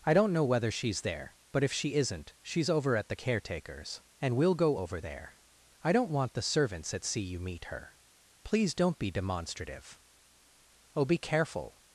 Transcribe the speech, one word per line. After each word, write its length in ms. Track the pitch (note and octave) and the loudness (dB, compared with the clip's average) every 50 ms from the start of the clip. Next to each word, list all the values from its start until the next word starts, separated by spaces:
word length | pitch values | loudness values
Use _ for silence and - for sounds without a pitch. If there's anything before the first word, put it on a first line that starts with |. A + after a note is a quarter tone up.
| - | 4
I 100 | D#3 D#3 | 6 6
don't 200 | F#3+ G#3+ G#3 F3 | 6 6 6 4
know 100 | E3 D3+ | 4 4
whether 280 | B2 B2+ A#2+ A#2 A2+ | 4 4 4 4 0
she's 300 | - - - A#2 F#2+ - | 0 0 -2 -2 -2 0
there, 340 | - G2+ E2+ D2 - - - _ _ _ | -2 -4 -4 -4 -10 -14 -16 _ _ _
but 120 | - C#3 C#3 | 0 2 2
if 80 | C3+ | 2
she 220 | - - - D3 - | 0 -2 -2 0 2
isn't, 400 | D3+ C3 - G2 D#2+ D2 - - _ | 2 2 2 -2 -6 -10 -14 -20 _
she's 280 | - - - E3+ D3+ F3+ | -14 -4 -2 0 2 2
over 260 | E3 D#3 C3+ C#3 A#2+ | 2 2 2 2 2
at 140 | G#2+ G2+ - | 2 0 -2
the 60 | G#2+ | -8
caretaker's, 880 | - - B2+ A#2+ G#2 - - G2+ F#2 - - C#2+ C#2+ D2+ - - - - - _ _ | -4 -2 0 0 0 -2 -4 -8 -6 -6 -10 -14 -12 -12 -12 -12 -14 -16 -20 _ _
and 160 | C#3 C3 A#2+ | -2 0 2
we'll 180 | B2 D#3 F#3 F#3 | 4 4 4 4
go 240 | D3+ E3+ D#3 C#3 F#2+ | 4 4 2 2 0
over 220 | F#2 F2 F#2+ E2 | -2 -4 -6 -6
there. 380 | D#2 D#2+ D2 - - - - - _ _ _ _ _ _ _ _ | -6 -8 -10 -10 -14 -16 -20 -20 _ _ _ _ _ _ _ _
I 100 | - D#3 | 0 2
don't 180 | F#3 A#3+ B3+ F3 | 2 2 2 2
want 240 | D3+ C#3 C3 A#2 - | 0 -2 -2 -2 -4
the 80 | A#2+ | -4
servants 500 | - - - D#3 D3 A2 F#2 E2 D#2+ - | -4 0 2 2 2 2 0 -8 -8 -6
at 120 | - F#2+ - | -8 -6 -6
see 160 | - - A#2 | -4 -4 -4
you 200 | G2 F2+ F2+ E2+ | -4 -4 -6 -6
meet 260 | F2+ F#2 F2+ E2 - | -6 -6 -8 -8 -10
her. 300 | - - - - - - _ _ _ _ _ _ _ _ _ _ | -10 -10 -10 -12 -14 -20 _ _ _ _ _ _ _ _ _ _
Please 300 | - - A3 A3 E3+ - | -2 0 2 2 0 2
don't 240 | - F3 E3 D#3+ _ | 2 0 0 0 _
be 120 | A2+ G2 | -4 -2
demonstrative. 880 | F2 G2+ F#2 F#2+ F#2 F2 E2 - - - F2 - C2+ C2+ - - - - _ _ _ _ _ _ _ _ _ _ _ _ _ _ _ _ _ _ _ | -2 -2 -2 -2 -4 -4 -6 -8 -10 -10 -10 -10 -12 -14 -16 -18 -20 -20 _ _ _ _ _ _ _ _ _ _ _ _ _ _ _ _ _ _ _
Oh, 100 | D#3 C#3 | -2 2
be 140 | B2 F3 - | 2 2 0
careful!" 580 | - - D#3 D#3 E3 - - F2+ - A#2 - _ _ _ | 0 0 0 0 0 0 -2 -8 -8 -8 -14 _ _ _